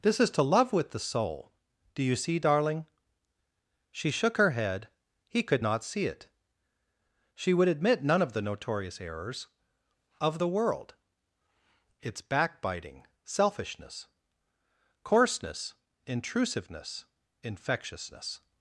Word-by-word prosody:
This 215 +2 +4
is 240 -4 +6
to - - +3
love 245 - +5
with 170 -6 +1
the - - -6
soul. - - -3 0.4
Do - - -4
you 130 -1 +3
see, 170 +6 0
darling? 155 0 +3 1.0
She 155 - -2
shook 230 - +1
her 205 -3 +7
head; 110 -4 -3 0.4
he 235 +1 +1
could 140 - +2
not 110 +1 0
see 110 - -3
it. - - -6 1.1
She 185 - +1
would 180 0 +6
admit 195 - +3
none 165 +5 +5
of 145 -10 +1
the 110 - -2
notorious 100 -3 -5
errors, 80 -2 -8 0.7
of 155 +2 +1
the 175 +1 +1
world; 220 - -1 1.1
its - - -8
backbiting, - - -2 0.2
selfishness, 205 -1 -2 1.0
coarseness, 245 +3 +2 0.3
intrusiveness, 230 - -3 0.4
infectiousness. - - -6
160 Hz, 120 wpm, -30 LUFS, -, 1.1 s, her